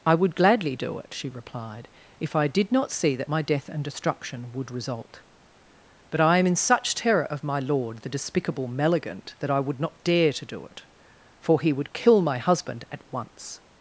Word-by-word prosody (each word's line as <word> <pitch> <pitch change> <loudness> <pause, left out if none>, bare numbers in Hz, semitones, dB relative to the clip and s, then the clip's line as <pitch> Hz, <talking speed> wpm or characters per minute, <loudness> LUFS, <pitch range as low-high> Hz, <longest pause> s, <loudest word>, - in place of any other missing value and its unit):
"I 160 0 +7
would 180 -1 +1
gladly 185 - +4
do 130 - -6
it," - - -16
she 140 - -6
replied, 120 -2 -12 0.3
"if 160 - -6
I 150 -2 +3
did 200 - 0
not 265 +1 +2
see 150 -7 +1
that 135 +3 -7
my 155 +1 0
death 145 -1 -2
and 150 -2 -6
destruction 125 -3 -6
would 130 0 -8
result. 125 -1 -9 0.9
But 160 - -2
I 165 +3 +6
am 185 - +4
in 180 -1 +3
such 245 +7 +3
terror 225 -5 +2
of 150 -1 -7
my 140 -1 -2
lord, 130 -5 -2
the - - -10
despicable 140 -2 -4
Meleagant, 155 +6 -2
that 145 - -4
I 140 - +3
would 140 0 -3
not 165 -1 -5
dare 170 -4 +4
to - - -7
do - - -12
it, - - -17 0.6
for 160 -4 +3
he 160 -1 +2
would 145 +1 -6
kill 230 -4 +6
my 145 -7 0
husband 175 -7 0
at - - -11
once. - - -10
150 Hz, 205 wpm, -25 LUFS, 130-170 Hz, 0.9 s, I